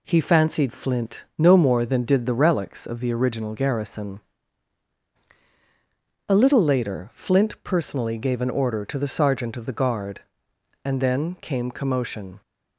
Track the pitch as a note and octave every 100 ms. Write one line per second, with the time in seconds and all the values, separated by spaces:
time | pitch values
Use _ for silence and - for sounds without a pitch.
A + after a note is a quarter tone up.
0 | - E3+ - E3 D#3 - C3+ - C3+ B2
1 | A2+ - - - E3 F#3 D3 A#2+ A#2+ B2+
2 | A#2+ C3+ A#2+ A#2+ D#3 A#2+ G2 - - A#2+
3 | A#2+ A#2 B2+ A2+ G#2+ G#2+ C3+ A#2 G#2+ -
4 | G#2 G2 _ _ _ _ _ _ _ _
5 | _ _ _ _ _ _ _ _ _ _
6 | _ _ - G3 C4+ C#4 D#3 C3+ G#2 F2+
7 | F#2+ - - F#3+ G#3+ - - F3+ - C#3
8 | A2+ A2+ B2+ B2 B2+ C3+ C3 A2 G#2 C#3
9 | C#3 - C#3+ C3 A#2 A#2+ A2+ A2+ C3 A2+
10 | G2+ G2 _ _ _ _ _ _ C#3 C3+
11 | B2+ C3 D#3+ F3+ - C3 B2 - C#3 B2+
12 | A#2+ A2 F#2+ F#2+ _ _ _